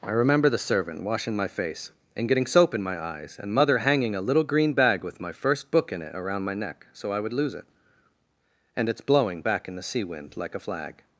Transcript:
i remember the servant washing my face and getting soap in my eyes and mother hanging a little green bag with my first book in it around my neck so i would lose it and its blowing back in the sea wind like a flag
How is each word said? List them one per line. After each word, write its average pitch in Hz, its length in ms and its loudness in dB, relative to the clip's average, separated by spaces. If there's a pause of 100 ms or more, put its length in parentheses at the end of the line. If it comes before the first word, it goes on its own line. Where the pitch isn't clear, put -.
i 104 80 -6
remember 139 380 4
the 117 80 2
servant 87 460 -2
washing 110 320 -2
my 101 120 0
face 87 440 -6 (240)
and 113 120 -2
getting 127 200 2
soap 175 260 4
in 110 80 -2
my 95 180 -4
eyes 78 400 -10
and 101 140 -6
mother 139 260 4
hanging 120 360 2
a 95 60 -2
little 139 220 2
green 151 300 2
bag 117 300 4
with 87 180 -8
my 87 100 -6
first 139 400 -2
book 160 200 2
in 87 100 -6
it 78 140 -10
around 95 280 -4
my 98 100 -4
neck 98 380 -8
so - 200 -8
i 101 80 -2
would 107 120 -4
lose 131 220 -2
it 82 120 -12 (1080)
and 113 140 0
its 110 100 -4
blowing 110 440 2
back 104 260 -2
in 92 80 -10
the 90 80 -8
sea 117 200 -4
wind 76 340 -10
like 87 180 -6
a 98 40 -6
flag 80 460 -8 (180)